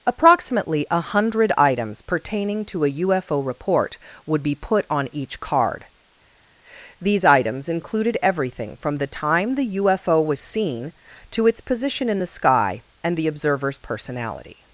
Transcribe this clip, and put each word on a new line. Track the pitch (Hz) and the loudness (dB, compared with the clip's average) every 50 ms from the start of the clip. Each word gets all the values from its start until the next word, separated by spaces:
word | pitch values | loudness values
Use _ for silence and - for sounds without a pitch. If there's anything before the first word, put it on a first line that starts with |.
| _ | _
Approximately | 240 247 - 311 330 349 349 - - 254 208 - - 160 147 147 - | -2 0 6 6 6 6 6 2 -2 -2 -2 0 0 -2 -2 0 0
a | 170 170 | 0 -2
hundred | 165 - - 202 214 226 214 220 220 208 - - | -2 0 0 0 0 2 2 2 2 2 4 4
items | 143 139 131 120 113 107 104 - | 4 4 4 2 -2 -6 -6 -10
pertaining | - - 180 160 - - 220 208 202 208 208 214 208 | -6 -4 -4 -4 -2 -4 -4 -4 -2 -2 -4 -4 -6
to | - - 175 151 | -6 -2 0 0
a | 143 | 0
U | 139 147 180 190 190 | 0 0 0 2 0
F | 185 185 - | 0 0 -2
O | 156 143 | -4 -2
report | 135 131 120 _ - - 180 135 104 - - - - - - - _ | -2 -4 -6 _ -2 2 2 2 2 0 -4 -14 -18 -20 -20 -16 _
would | - 156 151 | -2 -2 0
be | 139 147 143 | 0 -2 -4
put | - - - 220 208 - _ | -4 -2 0 0 0 0 _
on | 156 143 135 - | -2 -2 -2 -4
each | - 147 131 - - - | -6 -8 -6 -6 -8 -10
card. | - - 156 135 117 95 - - - - _ _ _ _ _ _ _ _ _ _ _ _ _ _ _ - - - - - - _ | -6 0 2 2 2 2 -2 -6 -14 -20 _ _ _ _ _ _ _ _ _ _ _ _ _ _ _ -20 -20 -20 -20 -20 -18 _
These | 170 202 208 196 175 | -2 0 0 4 4
items | 160 143 135 123 110 123 135 143 175 | 6 6 6 4 0 -4 -4 -4 -4
included | 165 170 160 - - 214 220 233 220 - - | -4 -4 -4 -4 -4 0 0 0 0 2 0
everything | 190 185 165 135 123 - - 113 101 - | 0 0 0 -4 -4 -4 -8 -10 -10 -10
from | - - 151 147 | -6 -4 -4 -2
the | 143 143 | -2 -4
time | 139 - - - 151 160 170 196 240 269 | -6 -6 -4 0 0 2 2 2 0 -2
the | 269 269 220 185 | -2 -2 -2 -2
U | 196 196 | 0 2
F | 196 190 185 - | 2 2 2 2
O | 185 165 160 | 2 2 2
was | 156 156 143 - | 2 0 -2 -2
seen | - - - 220 214 165 123 113 123 160 - _ _ - - - - - | -4 -4 -2 -2 -2 -2 -2 -4 -8 -10 -12 _ _ -20 -20 -20 -14 -8
to | - - 220 | -4 2 2
its | 226 - - | 2 2 2
position | _ - 254 226 254 285 - - 262 233 | _ -4 -4 -2 -2 -4 -2 -2 -2 0
in | 208 196 | 0 0
the | 180 | -2
sky | 175 - - - 151 131 120 104 98 92 110 _ _ _ _ - | -2 -4 2 4 4 4 4 2 0 -4 -6 _ _ _ _ -2
and | 170 175 160 | -2 -2 0
the | 160 156 | 0 -2
observer's | 151 147 - 151 143 135 139 139 139 | -2 0 0 0 0 0 -2 -4 -6
personality. | - - - 117 104 - - 123 123 117 113 80 65 - - - _ _ _ | -6 -8 -8 -6 -6 -6 -6 -6 -6 -6 -6 -8 -10 -14 -18 -20 _ _ _